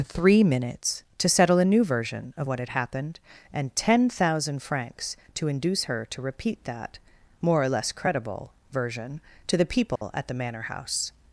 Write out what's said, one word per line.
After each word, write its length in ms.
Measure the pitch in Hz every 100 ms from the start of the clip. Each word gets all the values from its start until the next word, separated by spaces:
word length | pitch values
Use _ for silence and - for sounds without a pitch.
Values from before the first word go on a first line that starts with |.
| 135
Three 360 | - 180 214
minutes 600 | 202 127 123 - - - _ -
to 100 | 180
settle 300 | - 175 180
a 60 |
new 180 | 185 214
version 500 | 208 120 113 110 117
of 140 | 143 135
what 120 | 127
had 100 | 123
happened 500 | 135 120 135 151 165 _ - -
and 220 | 143 139
ten 340 | - - 233 247
thousand 520 | - 170 156 147 143
francs 560 | - 143 120 - - - _
to 120 | - 151
induce 380 | 139 165 196
her 200 | - 117 113
to 140 | -
repeat 440 | 131 - 226 214
that... 340 | - 117 - - _ _ _ _
more 220 | 170 160
or 60 | 131
less 220 | 123 -
credible... 640 | - - 139 113 95 - _ _
version 480 | 139 120 117 117 147 - - -
to 80 | 170
the 80 |
people 440 | 175 - 233 - 101
at 160 | - -
the 60 |
manor 360 | 127 123 113 110
house." 400 | - - - - _ _